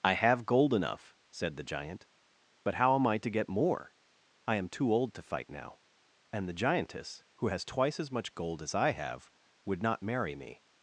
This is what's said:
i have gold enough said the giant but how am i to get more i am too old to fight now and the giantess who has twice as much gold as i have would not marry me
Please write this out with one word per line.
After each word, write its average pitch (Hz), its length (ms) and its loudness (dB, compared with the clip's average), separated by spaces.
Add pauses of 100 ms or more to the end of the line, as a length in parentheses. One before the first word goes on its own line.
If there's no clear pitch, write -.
i 95 100 6
have 117 320 4
gold 131 280 6
enough 82 420 -2 (140)
said 80 280 -4
the 73 60 -8
giant 73 440 -8 (560)
but 101 120 0
how 131 200 6
am 135 100 4
i 110 140 4
to 117 100 -4
get 107 180 0
more 123 460 0 (540)
i 113 80 2
am 95 120 -2
too 120 240 0
old 117 220 2
to 82 80 -12
fight 67 280 -8
now - 300 -12 (540)
and 98 160 -2
the 87 40 -6
giantess 120 720 -2 (120)
who 117 140 0
has 95 180 -2
twice 139 340 0
as 147 120 -8
much 120 240 -6
gold 82 260 -4
as 78 120 -8
i 123 180 2
have 65 380 -8 (360)
would 92 180 -2
not 113 180 0
marry 101 340 -2
me - 280 -14 (200)